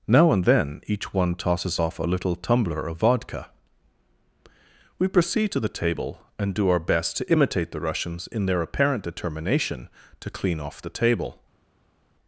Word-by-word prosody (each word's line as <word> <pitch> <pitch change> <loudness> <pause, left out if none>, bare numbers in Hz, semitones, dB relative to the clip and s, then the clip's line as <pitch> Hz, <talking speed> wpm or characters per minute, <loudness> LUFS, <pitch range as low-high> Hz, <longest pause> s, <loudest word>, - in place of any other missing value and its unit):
Now 165 +1 +7
and 95 -4 +2
then 75 -2 +3
each 105 -1 -4
one 90 -2 +1
tosses 90 0 -1
off 85 0 -1
a - - -2
little 90 +1 0
tumbler 90 -4 0
of 80 0 -6
vodka. 120 +4 0 1.5
We 185 - +2
proceed 190 +3 +2
to - - 0
the 110 - -1
table 85 -4 -3 0.2
and 100 -2 -2
do 100 0 +1
our 90 -1 +4
best 85 0 0
to - - -2
imitate - - +3
the - - -6
Russians 85 0 -3
in 105 -5 -3
their 90 -2 +1
apparent 140 - 0
determination 80 -7 -2 0.3
to - - -8
clean 85 -5 -3
off 75 -1 -9
the - - -8
table. 120 0 0
90 Hz, 165 wpm, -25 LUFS, 85-110 Hz, 1.5 s, Now